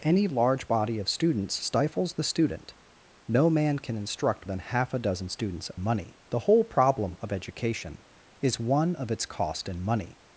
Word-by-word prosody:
Any 185 Hz, +6 st, +4 dB
large 130 Hz, -3 st, +2 dB
body 115 Hz, 0 st, +1 dB
of 100 Hz, -2 st, -5 dB
students 160 Hz, -, +1 dB
stifles 155 Hz, +4 st, 0 dB
the 155 Hz, -, -3 dB
student. 155 Hz, 0 st, 0 dB, 0.5 s
No 140 Hz, +9 st, +5 dB
man 150 Hz, -2 st, +3 dB
can 135 Hz, -5 st, -6 dB
instruct 100 Hz, -2 st, -2 dB
than 95 Hz, 0 st, -5 dB
half 125 Hz, +7 st, -1 dB
a 130 Hz, -, 0 dB
dozen 95 Hz, -5 st, -2 dB
students 95 Hz, -3 st, -5 dB
at -, -, -14 dB
money. 105 Hz, -2 st, -2 dB
The 120 Hz, -, 0 dB
whole 220 Hz, -, +6 dB
problem 130 Hz, -, +2 dB
of -, -, -8 dB
education 110 Hz, +3 st, -5 dB, 0.4 s
is 125 Hz, -4 st, +1 dB
one 150 Hz, +9 st, +2 dB
of 130 Hz, -6 st, -6 dB
its 115 Hz, -, -1 dB
cost -, -, -4 dB
in 90 Hz, -1 st, -7 dB
money. 110 Hz, +1 st, -2 dB
120 Hz, 180 wpm, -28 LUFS, 105-150 Hz, 0.5 s, whole